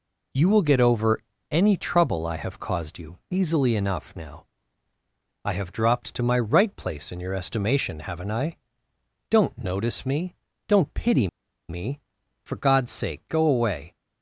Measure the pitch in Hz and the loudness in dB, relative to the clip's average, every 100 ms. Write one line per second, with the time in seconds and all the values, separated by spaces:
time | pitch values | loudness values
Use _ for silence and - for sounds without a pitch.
0 | _ _ _ 131 180 214 151 131 123 117 | _ _ _ 2 4 4 4 4 4 4
1 | 110 107 _ _ _ 151 208 190 - 175 | 2 0 _ _ _ 2 2 2 0 0
2 | 151 85 82 80 95 - - 87 80 - | 2 0 -2 -4 -8 -10 -4 -4 -4 -10
3 | 80 85 _ 185 170 156 131 110 98 92 | -14 -16 _ -2 0 2 2 0 0 -4
4 | - - 78 73 _ _ _ _ _ _ | -6 -14 -12 -14 _ _ _ _ _ _
5 | _ _ _ _ 104 90 92 - 113 120 | _ _ _ _ -4 -4 -4 0 2 2
6 | - - 120 123 107 147 214 - - 78 | -2 -2 0 0 2 2 2 -4 -8 -6
7 | - 90 90 95 - 113 101 139 - 80 | -8 -8 -4 -4 -4 -2 0 0 -2 -8
8 | - 85 98 110 151 - _ _ _ _ | -8 -8 -4 -4 -4 -8 _ _ _ _
9 | _ _ _ 220 151 - 92 98 113 - | _ _ _ 2 2 -2 -4 -2 0 -2
10 | 131 143 180 _ _ _ - 208 151 - | -2 -4 -4 _ _ _ 2 2 2 -2
11 | 233 180 98 _ _ _ - 85 98 143 | 0 2 0 _ _ _ -10 -6 -6 -8
12 | _ _ _ _ - 110 139 135 123 - | _ _ _ _ -10 -2 2 2 0 -2
13 | 98 73 _ 160 160 123 117 78 76 _ | -4 -6 _ 0 2 2 0 -2 -10 _
14 | _ _ | _ _